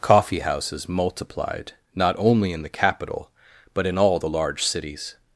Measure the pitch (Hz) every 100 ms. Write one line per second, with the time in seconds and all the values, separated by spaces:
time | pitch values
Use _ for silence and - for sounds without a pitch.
0 | - 104 - 85 - 71 - 76 - 90
1 | 90 - - - - 80 - _ _ 92
2 | 90 87 107 117 98 80 76 - 98 -
3 | - - - _ _ _ _ - 92 90
4 | 101 85 78 80 76 71 - 87 78 73
5 | - - _